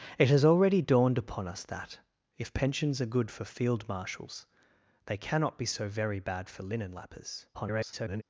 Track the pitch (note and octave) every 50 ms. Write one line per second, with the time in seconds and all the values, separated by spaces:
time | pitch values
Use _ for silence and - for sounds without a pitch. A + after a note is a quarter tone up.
0 | - - - - D3+ A#2+ C#3+ C#3 C3+ D#3 E3 F3+ G3 G3 G3 F#3+ C#3 - C3+ B2
1 | B2 B2+ B2+ A#2+ G#2+ - - - G2 F2 E2+ - - - F2+ F2 - - - -
2 | _ _ _ _ _ _ _ - A#2 - _ - C3+ C3+ C#3 - D#3 D3 C#3 B2
3 | C3 A2+ A#2 B2 A#2 A2 - - G2+ - - - B2 A#2+ A#2+ A2+ - - G2 F#2
4 | F#2 - - - - - - - - _ _ _ _ _ _ _ _ _ _ _
5 | _ - G#2+ G2+ - - D3+ D#3 D#3 C#3 - - A#2+ A2 - - G#2+ G2+ G2+ A2
6 | G#2+ G#2+ G#2 G2 F#2 F#2+ F#2 G2+ A2 - - - G2 F#2+ A2 A#2 G#2 F#2 F2+ F2+
7 | E2+ - - - - - - - - _ _ - A2 G#2 G#2+ A2 A2 - - -
8 | A#2 G2 F#2 G#2+ -